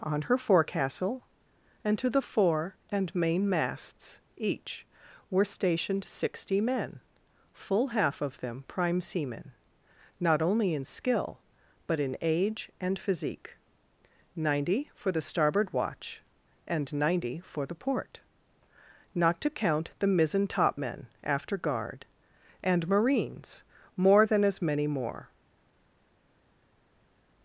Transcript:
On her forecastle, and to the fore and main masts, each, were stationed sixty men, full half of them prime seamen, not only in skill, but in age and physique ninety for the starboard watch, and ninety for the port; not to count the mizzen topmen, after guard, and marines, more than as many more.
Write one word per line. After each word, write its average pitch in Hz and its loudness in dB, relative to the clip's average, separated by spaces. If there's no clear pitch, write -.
On 151 -2
her 247 2
forecastle, 180 0
and 214 2
to 254 0
the 262 2
fore 175 0
and 196 -2
main 175 0
masts, 135 -4
each, - -6
were 190 2
stationed 190 -2
sixty - -2
men, 220 -4
full 226 0
half 196 0
of 139 -4
them 123 -6
prime 175 0
seamen, 131 -6
not 160 2
only 190 2
in 139 -2
skill, - -2
but 156 0
in 135 0
age 180 0
and 185 0
physique - -4
ninety 156 0
for - -2
the 156 0
starboard 165 0
watch, - -4
and 151 -2
ninety 151 0
for - -6
the 165 -8
port; - -4
not 170 2
to 294 0
count 165 -2
the 202 2
mizzen 190 2
topmen, 139 0
after 147 -2
guard, 127 -4
and 175 2
marines, 196 0
more 196 8
than 208 2
as 196 0
many 147 0
more. 135 -4